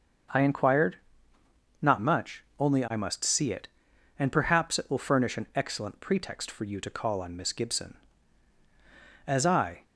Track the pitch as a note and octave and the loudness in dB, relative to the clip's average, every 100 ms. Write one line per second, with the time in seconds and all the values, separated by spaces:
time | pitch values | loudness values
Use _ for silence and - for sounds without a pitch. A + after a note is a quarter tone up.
0 | _ _ _ C3+ C#3 C#3+ C3+ C#3 F3 - | _ _ _ 2 2 4 4 4 2 -2
1 | _ _ _ _ _ _ _ _ D3 B2+ | _ _ _ _ _ _ _ _ 2 2
2 | A#2+ D3+ - - _ - C#3+ C3+ A#2+ A2 | 2 0 -2 -16 _ -2 2 2 0 -2
3 | G2 - - - C#3+ F#2 - _ _ _ | -4 -4 -2 0 0 -2 -8 _ _ _
4 | _ - C3+ D#3 C#3 E3+ D#3+ - - C3 | _ -4 0 0 2 0 0 -6 -4 -6
5 | - C3+ A#2 - A2 - - - G#2 - | 2 2 2 -2 -4 -4 -4 -6 -8 -10
6 | - G3 - - - - G#2 G2+ G2+ - | -4 -2 -2 -10 -12 -8 -6 -6 -8 -4
7 | A#2 G2 F2 F2 F#2 - A#2 - - - | -2 -2 -6 -8 -8 -6 -4 -4 -8 -18
8 | _ _ _ _ _ _ _ _ - - | _ _ _ _ _ _ _ _ -20 -20
9 | - - - C3+ E3+ F3 F2+ E2+ _ | -20 -16 -2 2 4 2 0 -6 _